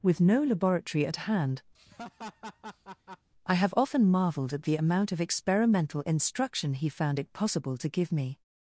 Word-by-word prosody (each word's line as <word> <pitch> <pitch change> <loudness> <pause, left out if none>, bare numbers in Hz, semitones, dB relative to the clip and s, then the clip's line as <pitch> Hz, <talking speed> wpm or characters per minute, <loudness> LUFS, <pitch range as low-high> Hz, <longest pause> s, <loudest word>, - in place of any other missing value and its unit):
With 180 -4 +3
no 205 +11 +5
laboratory 185 - +1
at 155 - -6
hand, 140 -12 -1 1.8
I 185 - +2
have 190 +1 +2
often 250 -4 +4
marveled 165 -8 0
at 145 +1 -5
the 155 0 0
amount 175 +6 +1
of 180 - -4
experimental 190 -3 +1
instruction 160 - -1
he 155 +4 -3
found 145 -1 -2
it 140 - -6
possible 165 - -3
to 155 - -4
give 175 +2 -2
me. 140 -4 -3
170 Hz, 155 wpm, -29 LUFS, 145-195 Hz, 1.8 s, no